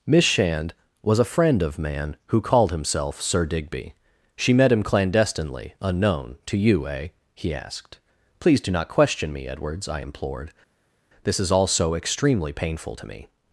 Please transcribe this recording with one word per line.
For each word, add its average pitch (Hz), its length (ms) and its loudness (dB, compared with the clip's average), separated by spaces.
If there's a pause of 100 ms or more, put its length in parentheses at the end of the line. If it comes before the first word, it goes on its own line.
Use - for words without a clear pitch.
"Miss 165 180 6
Shand 82 480 0 (300)
was 107 160 4
a 120 60 4
friend 156 360 2
of 76 160 -4
man 73 400 -6 (100)
who 113 140 2
called 110 300 4
himself 73 500 -4
Sir 87 240 0
Digby. 76 480 -6 (420)
She - 180 2
met 127 180 6
him 110 100 4
clandestinely, 92 1000 0
unknown, 90 580 0 (100)
to 107 100 -2
you 98 300 4
eh?" 71 220 -8 (260)
he 85 180 -4
asked. - 460 -12 (400)
"Please 147 200 4
do - 120 -2
not 82 160 0
question 135 440 0
me, 67 160 -8
Edwards," 73 400 -8
I 76 140 -6
implored. 69 540 -10 (720)
"This - 160 -2
is 90 120 0
all 95 140 6
so 82 300 0
extremely 87 580 0
painful 80 420 -6
to - 100 -14
me." 53 220 -16 (240)